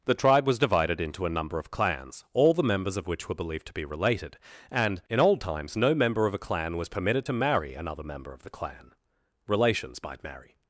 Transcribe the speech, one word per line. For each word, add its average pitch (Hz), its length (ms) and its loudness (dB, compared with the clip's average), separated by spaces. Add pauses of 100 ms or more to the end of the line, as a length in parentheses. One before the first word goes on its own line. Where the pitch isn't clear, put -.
The 123 100 4
tribe 135 320 6
was 127 100 2
divided 87 420 2
into 87 280 -2
a - 20 2
number 80 300 -2
of - 100 -8
clans, 69 640 -4
all 156 220 6
the 165 80 0
members 98 340 0
of 92 80 -6
which 87 240 -4
were 92 60 -2
believed 80 320 -6
to - 60 -16
be 82 120 -6
related, 85 520 -4 (340)
and 107 380 0
in 117 100 0
old 190 240 4
times 76 340 -6
no 127 180 4
member 117 320 2
of 101 80 0
a 98 60 -6
clan 82 380 -4
was 85 100 -4
permitted 107 400 -2
to - 80 -4
marry 98 420 0
another 76 280 -8
member 69 320 -10
of - 80 -20
the 73 80 -14
clan. 67 420 -10 (560)
Relations 104 540 0
might 71 200 -12
marry. 65 340 -14 (140)